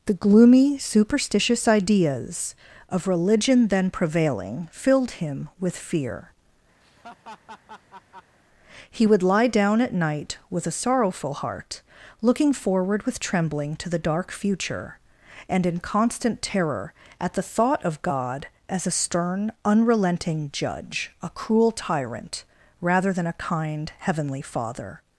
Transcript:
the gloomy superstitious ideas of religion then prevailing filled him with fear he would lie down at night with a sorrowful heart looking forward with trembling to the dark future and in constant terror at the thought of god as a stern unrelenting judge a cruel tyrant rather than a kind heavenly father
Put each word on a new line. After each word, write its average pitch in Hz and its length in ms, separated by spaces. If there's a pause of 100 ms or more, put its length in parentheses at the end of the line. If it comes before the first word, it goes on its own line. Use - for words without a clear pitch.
the 214 60
gloomy 247 640
superstitious - 880
ideas 185 880 (340)
of 180 160
religion 208 640
then 190 240
prevailing 151 800
filled 269 400
him 147 380 (100)
with 180 180
fear 127 540 (2500)
he - 160
would 208 200
lie 202 260
down 214 320
at 247 140
night 156 420 (140)
with 175 160
a 165 60
sorrowful 220 600
heart - 480 (400)
looking 262 320
forward 190 520
with - 140
trembling 151 600
to - 100
the 170 100
dark 165 320
future - 680 (500)
and 185 160
in 175 160
constant 226 640
terror 147 500 (260)
at 180 140
the 196 100
thought 247 400
of 160 200
god 135 460 (200)
as 185 180
a 175 60
stern 185 580 (140)
unrelenting 190 880
judge - 600 (100)
a 170 80
cruel 226 420
tyrant 135 720 (380)
rather 185 320
than 175 120
a 170 140
kind 156 500 (100)
heavenly 143 420
father 117 580 (200)